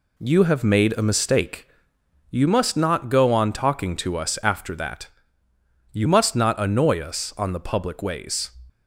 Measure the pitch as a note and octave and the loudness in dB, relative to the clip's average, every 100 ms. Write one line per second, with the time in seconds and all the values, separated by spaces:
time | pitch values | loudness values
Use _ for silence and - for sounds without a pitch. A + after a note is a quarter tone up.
0 | _ _ A2+ E3+ E3+ C#3+ A2 G2+ G#2+ G#2+ | _ _ 2 4 4 4 4 4 4 2
1 | G#2+ G#2+ - C3+ E2 - _ _ _ _ | 0 0 2 0 0 -10 _ _ _ _
2 | _ _ _ A#2+ D3 A#3 B3 D#3 D#3+ E3+ | _ _ _ 0 2 2 0 0 0 -2
3 | A#2+ C3 B2+ A2+ G#2+ - C3+ C#3 F#2 E2+ | 0 2 4 4 0 0 -2 -2 -4 -4
4 | F2+ E2+ E2 - G#2+ F#2+ - D#2+ D2+ - | -4 -4 -4 -2 -2 -2 -8 -8 -8 -10
5 | - _ _ _ _ _ _ _ _ G#2 | -18 _ _ _ _ _ _ _ _ -2
6 | A2+ G3 A3 A#2+ A2+ - G2+ G#2 D#3 F2+ | 4 4 2 0 0 0 0 2 2 0
7 | D2+ - - - G2 F2+ - G#2 F#2 - | -4 -10 -10 -6 -4 -4 -4 -4 -4 -6
8 | G2 D#2 - - - - - _ | -6 -6 -6 -8 -8 -14 -20 _